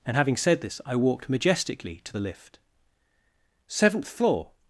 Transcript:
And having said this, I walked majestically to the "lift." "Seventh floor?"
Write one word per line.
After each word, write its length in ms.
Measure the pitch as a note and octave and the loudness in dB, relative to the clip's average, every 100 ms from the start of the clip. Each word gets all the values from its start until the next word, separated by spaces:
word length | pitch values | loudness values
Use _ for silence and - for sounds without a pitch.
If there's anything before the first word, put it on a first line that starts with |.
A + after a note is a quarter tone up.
And 120 | - | -2
having 220 | C3+ C#3 B2 | 0 2 2
said 240 | F3+ E3 | 2 2
this, 180 | G#2 - - | 0 -10 -4
I 100 | B2 | 2
walked 320 | B2+ B2+ - | 2 0 -4
majestically 720 | C3 F3+ F3+ - B2 F2+ E2+ | 0 2 2 -2 -6 -10 -12
to 100 | - | -10
the 80 | G#2+ | -6
"lift." 380 | G2 - - _ _ _ _ _ _ _ _ _ _ _ _ | -6 -8 -20 _ _ _ _ _ _ _ _ _ _ _ _
"Seventh 400 | - G#3 G3+ - | 2 4 4 -6
floor?" 440 | - A#3 G2+ D2+ _ | 0 2 2 -4 _